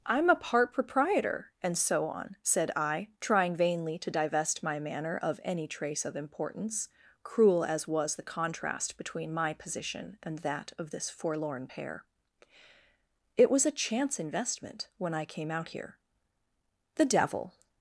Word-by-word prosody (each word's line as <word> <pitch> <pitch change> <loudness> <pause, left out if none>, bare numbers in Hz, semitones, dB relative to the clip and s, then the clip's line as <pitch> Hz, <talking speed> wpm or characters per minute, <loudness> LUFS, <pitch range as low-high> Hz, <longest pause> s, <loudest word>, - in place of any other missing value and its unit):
"'I'm 315 +6 +3
a 350 - +10
part 245 -5 +3
proprietor, 265 - +1
and 175 -2 -1
so - - +4
on,' 195 +5 -7
said 165 -4 +4
I, 155 +7 -1
trying 185 -5 +3
vainly 170 -1 +1
to - - -5
divest 155 -1 +1
my 155 -2 -2
manner 150 +3 -4
of 155 - -2
any 165 -4 -3
trace 150 0 -3
of - - -6
importance, 155 +9 -4 0.3
cruel 200 -7 +6
as 155 -1 -1
was 155 -1 0
the - - -9
contrast 165 -1 -3
between 160 -1 -7
my 160 -1 0
position 175 +5 -7
and 160 -2 -7
that 145 -1 -4
of 170 -3 -8
this - - -4
forlorn 155 -5 -4
pair. - - -10 1.3
'It - - +10
was 275 +1 +7
a 305 - +4
chance 275 -2 0
investment 215 +7 -4
when 175 -4 -3
I 155 -1 -2
came 155 +1 -7
out 165 +1 -3
here.' - - -11 1.0
"'The 315 - +6
devil! - - +2
165 Hz, 155 wpm, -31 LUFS, 155-215 Hz, 1.3 s, a